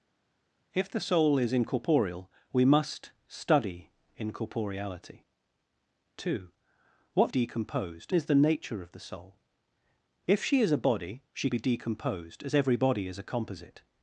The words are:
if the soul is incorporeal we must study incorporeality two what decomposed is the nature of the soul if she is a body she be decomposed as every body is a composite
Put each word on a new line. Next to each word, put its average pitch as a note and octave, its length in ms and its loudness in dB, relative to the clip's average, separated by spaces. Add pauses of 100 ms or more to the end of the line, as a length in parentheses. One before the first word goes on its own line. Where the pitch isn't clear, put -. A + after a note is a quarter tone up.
(720)
if F#3+ 160 -2
the - 120 -4
soul D#3 360 4
is A#2+ 140 2
incorporeal A#2+ 760 0 (240)
we B2+ 120 4
must D3 460 2 (160)
study G#2 640 -2 (240)
incorporeality G2+ 1080 -6 (880)
two G#2+ 320 -4 (680)
what A#3 180 2
decomposed A2+ 880 -2
is E3 120 2
the D3 100 2
nature C#3 480 2
of E2+ 80 -14
the F#2+ 80 -18
soul F#2 380 -14 (880)
if G#3 160 2
she C4+ 160 2
is F#3 140 4
a C#3+ 40 4
body A2 460 -2 (100)
she - 160 -2
be A#2+ 100 2
decomposed A2 840 -4
as C#3 100 -2
every C3+ 220 4
body G#2+ 320 0
is F#2 100 -8
a G2 60 -10
composite G#2 600 -8 (180)